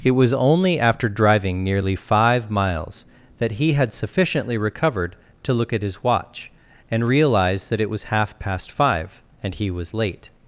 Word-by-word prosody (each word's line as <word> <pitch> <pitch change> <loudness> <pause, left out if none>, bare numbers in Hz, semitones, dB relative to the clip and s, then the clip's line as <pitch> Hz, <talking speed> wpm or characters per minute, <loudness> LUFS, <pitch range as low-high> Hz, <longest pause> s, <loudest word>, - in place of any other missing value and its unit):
It 130 - +5
was 130 -1 +4
only 160 +6 +3
after 120 +1 +2
driving 105 -3 +2
nearly 95 0 0
five 110 +5 +2
miles 95 - -3 0.3
that 115 -1 -1
he 155 +9 +1
had 130 -6 +1
sufficiently 135 - -1
recovered 105 - -2 0.3
to 135 - 0
look 120 -1 -1
at 110 - -1
his 100 -3 -6
watch, - - -2 0.4
and 115 +1 0
realize 110 -9 +3
that 115 -1 -1
it 105 - -1
was 105 -1 -5
half 105 0 -1
past 95 -3 -6
five, - - 0 0.2
and 95 - -5
he 105 -2 -3
was 90 0 -7
late. 110 -5 -4
110 Hz, 170 wpm, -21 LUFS, 100-125 Hz, 0.4 s, It